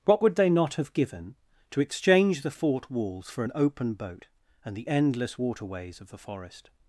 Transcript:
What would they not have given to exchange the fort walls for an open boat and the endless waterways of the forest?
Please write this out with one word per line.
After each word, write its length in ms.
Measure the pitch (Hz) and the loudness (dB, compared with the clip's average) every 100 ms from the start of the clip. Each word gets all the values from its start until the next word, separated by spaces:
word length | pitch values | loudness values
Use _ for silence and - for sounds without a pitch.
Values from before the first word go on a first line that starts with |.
What 180 | - 208 | 4 6
would 120 | 220 | 4
they 140 | 180 190 | 4 4
not 260 | 170 156 | 4 2
have 180 | - 143 | -2 -4
given 420 | - 135 87 87 - _ _ _ | -2 -2 -4 -14 -18 _ _ _
to 120 | - | -2
exchange 600 | 143 - - 185 196 156 | -2 0 4 6 6 0
the 100 | 147 | -4
fort 380 | - 160 139 - | -2 0 0 -4
walls 400 | 123 104 92 - | -4 -4 -6 -10
for 160 | - | -6
an 80 | 117 | -6
open 400 | 151 143 143 123 | 0 0 0 -4
boat 340 | 104 98 90 - _ _ _ | -4 -10 -12 -20 _ _ _
and 120 | - 95 | -10 -10
the 140 | 113 | -2
endless 540 | 147 147 120 120 - | 0 2 0 -6 -4
waterways 640 | 123 110 101 92 90 87 | -6 -6 -10 -10 -12 -16
of 80 | 95 | -18
the 100 | 98 | -18
forest? 520 | - 98 87 - _ _ | -14 -12 -14 -20 _ _